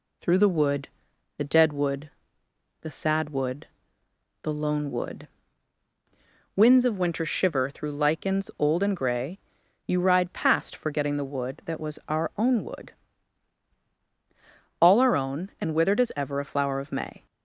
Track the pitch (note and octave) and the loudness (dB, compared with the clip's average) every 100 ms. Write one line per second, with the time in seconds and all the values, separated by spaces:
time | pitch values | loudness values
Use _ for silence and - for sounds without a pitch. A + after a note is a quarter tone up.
0 | _ _ - F#3 G3+ E3 D3 C#3+ C#3 _ | _ _ 0 4 4 4 2 0 -6 _
1 | _ _ _ - D3 D#3+ D#3+ C#3+ C#3+ C#3 | _ _ _ -8 2 4 4 2 -2 -2
2 | D3 _ _ _ _ _ _ _ D#3+ - | -10 _ _ _ _ _ _ _ -14 -4
3 | D#3 D#3 D3 C#3 B2+ C#3 - _ _ _ | -2 0 -2 -2 -4 -6 -12 _ _ _
4 | _ _ _ _ D#3+ D3+ D3+ D3+ D3 A#2+ | _ _ _ _ -6 -2 0 0 -2 -4
5 | G#2+ - D#3 _ _ _ _ _ _ _ | -6 -8 -16 _ _ _ _ _ _ _
6 | _ _ _ _ _ - A3+ B3+ A#3+ G3 | _ _ _ _ _ 4 6 6 4 0
7 | F3 E3 D#3+ - F#3 C3 C3 - D3+ D3 | -2 -2 -6 0 0 0 -2 -4 -6 0
8 | D3 D#3+ G3 G3 - - D3 E3+ G3+ F#3+ | 0 0 -2 -2 -4 -2 0 2 0 0
9 | B2+ A#2+ C#3 F#3+ _ _ _ _ - F3+ | -2 -2 -4 -8 _ _ _ _ -2 0
10 | F#3 F3+ F3+ - - D3 - - D#3 D3 | 2 2 0 -2 0 0 -2 -8 -4 -2
11 | D3 D3 C3+ C#3 B2 C#3+ - D#3+ D#3 - | -2 -2 -4 -4 -6 -6 -8 -6 -6 -8
12 | - D#3 E3 - B3 A#3+ C#3+ - - _ | -4 -2 -2 -2 0 0 -2 -10 -14 _
13 | _ _ _ _ _ _ _ _ _ _ | _ _ _ _ _ _ _ _ _ _
14 | _ _ _ _ - - _ _ E3+ G#3+ | _ _ _ _ -20 -20 _ _ 6 6
15 | B3+ D#3 C3+ C#3+ F#3+ _ E3+ D#3 E3 G#3 | 4 2 0 -4 -8 _ -2 2 2 2
16 | B3 - C#3 C#3 C#3+ C#3+ C#3 C3+ C#3 C#3 | 0 -2 -4 -4 -4 -2 -2 -4 -4 -6
17 | - - _ _ | -6 -12 _ _